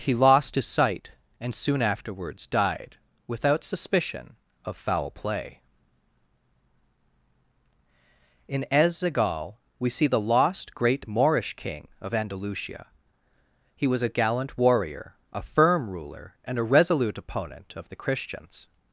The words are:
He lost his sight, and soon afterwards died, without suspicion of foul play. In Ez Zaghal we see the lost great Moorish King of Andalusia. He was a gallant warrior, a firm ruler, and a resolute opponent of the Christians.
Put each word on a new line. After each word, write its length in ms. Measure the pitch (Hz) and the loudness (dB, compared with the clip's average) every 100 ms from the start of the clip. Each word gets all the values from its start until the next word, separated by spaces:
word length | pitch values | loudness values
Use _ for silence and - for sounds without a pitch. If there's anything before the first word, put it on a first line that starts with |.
He 140 | - | -2
lost 400 | 120 131 139 - | 4 6 6 4
his 100 | 139 | -2
sight, 460 | - - 127 95 - - _ _ | 0 2 2 0 -12 -20 _ _
and 140 | 123 | -2
soon 260 | - - 143 | 0 0 0
afterwards 680 | 110 98 - 95 85 - - | 0 -2 -6 -8 -8 -8 -2
died, 480 | 113 98 85 - - _ _ - | 0 0 -2 -12 -20 _ _ -10
without 360 | 117 147 151 | -2 0 0
suspicion 720 | - - - 185 - - - - _ _ | -2 -6 0 0 0 -10 -14 -20 _ _
of 100 | - | -12
foul 360 | - - 87 71 | -8 -2 -2 -2
play. 480 | - 104 101 64 - _ _ _ _ _ _ _ _ _ _ _ _ _ _ _ _ _ _ _ _ _ _ _ _ _ _ _ _ - | -6 -6 -4 -6 -16 _ _ _ _ _ _ _ _ _ _ _ _ _ _ _ _ _ _ _ _ _ _ _ _ _ _ _ _ -6
In 180 | 139 131 | -6 0
Ez 300 | 143 170 170 | 4 4 2
Zaghal 560 | 180 131 101 80 82 110 _ _ | -2 0 0 -2 -8 -12 _ _
we 140 | 123 | -2
see 160 | - 147 | 2 2
the 120 | 120 | 2
lost 540 | 107 120 151 190 - | 4 4 4 0 -12
great 340 | - 120 135 - | 0 0 0 -2
Moorish 460 | 107 143 139 - | 2 2 2 -4
King 340 | - - 76 - - | -8 -10 -10 -14 -14
of 140 | 98 | -6
Andalusia. 720 | 110 107 95 101 98 - 85 - _ _ _ _ _ _ _ _ | -4 -4 -6 -6 -6 -10 -14 -18 _ _ _ _ _ _ _ _
He 100 | _ | _
was 160 | 139 127 | 0 0
a 80 | 117 | 0
gallant 480 | - 110 120 139 - | 0 0 0 -4 2
warrior, 600 | 123 120 82 69 - _ _ | 4 4 0 -10 -14 _ _
a 120 | - | -10
firm 500 | - - 160 175 113 | -2 4 4 4 -2
ruler, 440 | 90 73 73 92 _ | -8 -8 -12 -16 _
and 140 | - 123 | -6 -4
a 40 | |
resolute 560 | 113 139 175 156 113 101 | 4 6 6 2 0 -2
opponent 540 | - 117 82 69 - | -6 -6 -6 -12 -14
of 140 | - - | -14 -14
the 80 | - | -8
Christians. 720 | - 135 - - 82 - - _ _ | -4 -4 -6 -12 -14 -20 -20 _ _